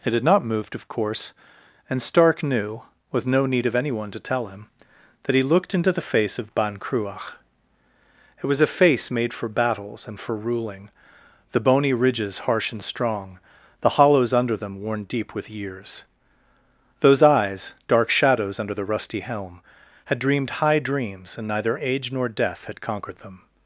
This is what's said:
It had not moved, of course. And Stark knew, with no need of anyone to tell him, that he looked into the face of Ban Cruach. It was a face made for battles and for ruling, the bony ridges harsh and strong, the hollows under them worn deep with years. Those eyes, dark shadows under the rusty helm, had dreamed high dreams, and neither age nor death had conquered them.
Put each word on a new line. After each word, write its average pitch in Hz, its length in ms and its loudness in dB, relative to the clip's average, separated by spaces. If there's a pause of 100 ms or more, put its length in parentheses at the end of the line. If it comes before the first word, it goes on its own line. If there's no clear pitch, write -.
It 113 100 0
had 117 100 0
not 165 220 4
moved, 110 300 -4
of - 120 -12
course. 110 460 -4 (560)
And 131 120 -2
Stark 165 400 4
knew, 117 420 -2 (280)
with 123 160 0
no 135 180 4
need 127 200 0
of 117 100 0
anyone 120 360 -2
to 107 80 -10
tell 123 280 -4
him, 98 200 -16 (560)
that 131 120 0
he 131 80 4
looked 160 300 2
into 180 180 2
the 165 100 -2
face 107 380 0
of 107 160 -12
Ban 104 220 -2
Cruach. 101 600 -6 (1040)
It 147 60 -6
was 139 140 2
a 151 60 6
face - 440 2
made 120 220 -2
for - 160 -6
battles 110 580 -2
and 104 120 -12
for - 160 -6
ruling, 107 540 -6 (600)
the 123 80 2
bony 135 340 4
ridges 113 460 0
harsh 113 320 -2
and 110 100 -10
strong, 101 560 -6 (440)
the - 140 2
hollows 143 380 6
under 123 220 2
them 98 260 -8
worn 107 220 -4
deep 107 320 -6
with 104 140 -6
years. 98 560 -10 (960)
Those 139 200 6
eyes, 107 520 4 (140)
dark 117 220 4
shadows 113 500 2
under 104 140 -6
the 98 120 -4
rusty 107 340 -4
helm, 95 420 -10 (440)
had 127 120 -2
dreamed 135 320 0
high 156 300 2
dreams, 120 580 -6
and 110 100 -6
neither 107 320 -2
age 131 320 -4
nor 127 180 -2
death 104 360 -4
had - 160 -12
conquered 104 380 -6
them. 95 240 -18 (220)